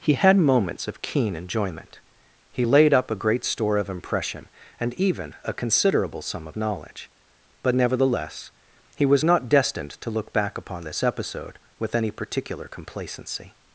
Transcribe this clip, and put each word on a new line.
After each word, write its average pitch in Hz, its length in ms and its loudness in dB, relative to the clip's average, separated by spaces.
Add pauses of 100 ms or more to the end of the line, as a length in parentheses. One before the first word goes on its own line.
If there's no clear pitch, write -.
He 147 100 4
had 190 220 6
moments 131 520 2
of - 160 -8
keen 110 320 -2
enjoyment; 90 640 -6 (520)
he 123 140 0
laid 139 300 6
up 127 180 2
a 110 40 0
great 110 280 0
store 107 340 0
of 101 120 -2
impression 90 580 -4 (320)
and 120 140 -2
even 107 500 -2
a - 80 -2
considerable 113 720 0
sum 80 260 -8
of 80 100 -8
knowledge. 107 540 -6 (540)
But, 127 100 2
nevertheless, 123 800 0 (440)
he 143 100 2
was 135 180 4
not 156 260 2
destined 110 440 2 (100)
to - 80 -4
look 107 240 -4
back 104 240 0
upon 90 260 -10
this 78 180 -6
episode 117 560 -4 (200)
with 110 160 -2
any 113 160 0
particular - 580 -6
complacency. - 840 -10 (220)